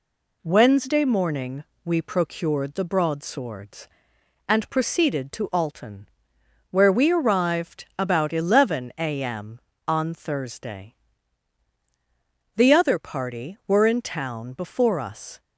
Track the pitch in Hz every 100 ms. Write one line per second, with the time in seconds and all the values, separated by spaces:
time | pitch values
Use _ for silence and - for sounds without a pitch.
0 | _ _ _ _ 165 190 254 277 262 302
1 | 277 208 175 147 127 135 - _ 170 170
2 | - 180 165 - 160 147 143 190 175 190
3 | 170 147 - - 123 101 104 - - _
4 | _ _ _ _ - 220 - 262 240 -
5 | 311 156 135 - 214 180 156 - 113 101
6 | 107 _ _ _ _ _ _ 185 202 190
7 | 302 349 254 190 175 170 170 - - -
8 | 185 170 151 165 170 233 240 143 123 -
9 | 160 143 131 110 107 113 _ _ - 160
10 | 160 165 - 143 127 - 120 98 101 _
11 | _ _ _ _ _ _ _ _ _ _
12 | _ _ _ _ _ - 254 302 - 185
13 | - 143 123 120 135 196 - 202 220 240
14 | - 170 131 113 120 131 180 - 240 170
15 | 110 104 - - _